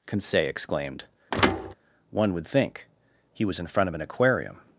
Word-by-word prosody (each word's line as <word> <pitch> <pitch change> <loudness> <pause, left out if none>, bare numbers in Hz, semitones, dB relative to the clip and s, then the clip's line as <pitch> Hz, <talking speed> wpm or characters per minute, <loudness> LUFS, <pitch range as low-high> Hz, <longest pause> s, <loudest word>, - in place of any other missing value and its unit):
Conseil 100 -3 +2
exclaimed. 70 -2 -1 1.1
"One 105 -1 0
would 85 -3 -7
think - - -1 0.4
he 110 - -3
was 95 -4 -1
in 85 - -8
front 90 +4 0
of - - -10
an 85 - -8
aquarium!" 125 +9 0
90 Hz, 150 wpm, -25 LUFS, 80-105 Hz, 1.1 s, Conseil